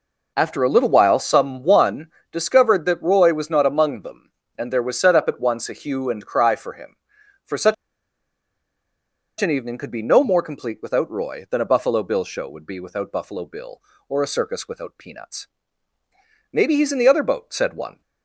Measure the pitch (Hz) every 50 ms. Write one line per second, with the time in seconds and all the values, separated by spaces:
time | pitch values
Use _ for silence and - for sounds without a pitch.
0 | _ _ _ _ _ _ _ - 156 160 - 151 127 131 156 226 262 202 143 117
1 | 101 98 104 135 - - - 143 139 139 131 127 127 160 202 180 127 101 101 135
2 | 160 _ _ _ _ _ - 165 - - - 262 254 226 208 180 147 175 175 160
3 | 160 170 196 196 180 170 160 151 151 - 160 151 139 135 139 151 156 151 131 107
4 | 82 76 64 58 _ _ _ _ _ _ _ - 120 123 127 127 120 127 123 -
5 | - 185 175 156 139 - - - 120 123 117 113 - - 107 - - 147 139 131
6 | 131 127 113 107 101 - - 139 120 117 110 - - 98 - - - - _ _
7 | _ _ _ _ _ _ _ _ _ _ 143 135 - 214 208 _ _ _ _ _
8 | _ _ _ _ _ _ _ _ _ _ _ _ _ _ _ _ _ _ _ _
9 | _ _ _ _ _ _ _ - 220 175 147 135 117 120 120 123 147 123 113 113
10 | 107 123 180 254 294 233 185 175 170 - 147 - - 120 110 _ - 107 123 127
11 | 160 - 110 101 85 69 67 73 95 _ - 120 113 98 131 120 - 135 113 110
12 | 98 90 107 95 90 - - 101 73 69 73 78 78 - 95 92 90 87 _ 104
13 | 101 101 - 92 85 _ 101 - - - - 76 62 58 52 _ _ _ _ _
14 | _ _ 135 143 143 135 - 131 107 - 95 92 - - 92 - 85 - _ _
15 | - 90 71 57 52 _ - - - _ _ _ _ _ _ _ _ _ _ _
16 | _ _ _ _ _ _ _ _ _ _ - 147 220 294 302 285 302 277 285 262
17 | 240 254 285 320 240 156 101 - _ _ - - 123 90 82 80 65 53 - _
18 | _ _ _ _